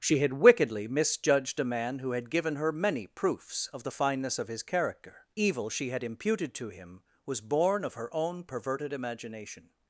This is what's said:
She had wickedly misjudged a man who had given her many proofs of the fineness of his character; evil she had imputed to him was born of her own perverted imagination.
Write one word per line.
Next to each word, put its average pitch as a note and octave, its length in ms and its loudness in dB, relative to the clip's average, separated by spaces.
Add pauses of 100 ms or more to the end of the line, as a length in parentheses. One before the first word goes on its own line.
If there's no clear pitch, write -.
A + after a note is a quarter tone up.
She D#3 140 4
had C3+ 160 2
wickedly C3+ 540 6
misjudged C#3 720 2
a C#3+ 40 2
man A#2+ 360 -2
who C3 140 -4
had A#2+ 180 -4
given D#3+ 240 0
her D3+ 160 0
many D3+ 340 -2
proofs - 640 -4
of B2 160 -12
the B2+ 80 -4
fineness C3+ 480 0
of G#2 100 -4
his A2+ 140 -8
character; - 640 -4 (140)
evil C#3+ 280 0
she B2+ 220 -4
had B2 120 -4
imputed C#3+ 520 -2
to A#2 160 -8
him F#2 320 -16 (240)
was A#2+ 160 -6
born E3+ 420 2
of C3+ 120 -6
her A#2+ 180 -8
own E3+ 300 -4
perverted C3+ 500 -4
imagination. A2+ 760 -10 (220)